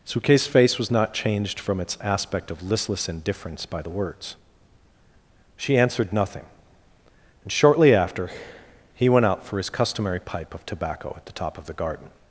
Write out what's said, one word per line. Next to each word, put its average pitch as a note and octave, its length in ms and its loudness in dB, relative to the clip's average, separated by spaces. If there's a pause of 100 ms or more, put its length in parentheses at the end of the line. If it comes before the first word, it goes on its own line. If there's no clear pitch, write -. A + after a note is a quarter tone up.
Suke's C3+ 420 4
face B2+ 300 6
was A2+ 140 -4
not A2 220 2
changed G#2 460 -2
from G2 200 -2
its - 220 -6
aspect G2 500 -4
of E2 120 -10
listless G2 460 -4
indifference E2 560 -6
by E2 160 -8
the D#2+ 80 -10
words. F2+ 460 -6 (1200)
She C#3 200 2
answered A#2+ 360 2
nothing; G#2 320 -2 (960)
and - 80 -12
shortly D3 440 8
after F2+ 340 0 (640)
he B2+ 160 2
went B2 160 6
out F#2+ 220 -2
for G2+ 100 -6
his F#2+ 120 -4
customary G2 500 -2
pipe - 340 -10
of - 120 -14
tobacco D#2+ 520 -8
at - 80 -20
the - 60 -16
top - 260 -8
of D2+ 80 -18
the D#2+ 80 -12
garden. D#2 380 -8 (200)